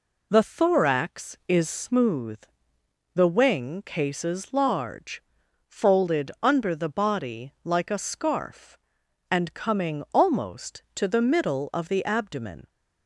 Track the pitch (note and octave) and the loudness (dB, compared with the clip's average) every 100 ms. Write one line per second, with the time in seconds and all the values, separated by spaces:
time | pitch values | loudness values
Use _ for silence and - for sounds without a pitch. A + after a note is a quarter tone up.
0 | _ _ _ G#3+ - - E4+ E4+ D3+ B2+ | _ _ _ 2 2 0 2 4 4 2
1 | D#3+ - - - - F3+ D#3+ - - B3 | -2 -8 -16 -14 0 2 2 -6 -2 2
2 | A#3 D3+ A2+ G#2+ - _ _ _ _ _ | 2 0 -6 -10 -16 _ _ _ _ _
3 | _ F3 F3 F3 C4+ D#3+ B2 F3+ - F3 | _ 2 4 4 2 2 -4 -10 -8 -4
4 | C#3+ C#3+ E3+ F#3 - C4+ C4+ F3 A#2 - | -4 -4 -6 -6 -4 0 0 0 -4 -10
5 | - - _ _ _ _ _ - G#3 F#3+ | -14 -16 _ _ _ _ _ 2 4 4
6 | F3+ D#3 C#3 - B3+ C#4+ G#3 D#3 D#3+ G3+ | 4 0 -2 0 2 2 0 -2 -4 0
7 | G#3 G3+ C3 A2+ C3 _ E3+ F3 F3 G3+ | 0 0 -4 -10 -14 _ -2 0 0 -6
8 | - - D#4+ A3+ - - - _ _ _ | -6 -4 -2 -2 -6 -16 -20 _ _ _
9 | _ _ _ F3+ F3 - - G#3 E3+ D3+ | _ _ _ -2 -2 -6 -4 -2 -2 -6
10 | - B3+ F#4 A3+ G2+ F2 - - _ - | 0 4 4 2 -2 -10 -16 -18 _ -4
11 | G3 A3+ A#3+ E4+ G3+ C3+ C#3+ E3+ E3 G3 | 0 2 2 2 0 -4 -4 -6 -2 -2
12 | - A3 A3 C#3 A2 D#2 - _ _ _ | -2 -4 -4 -8 -8 -12 -18 _ _ _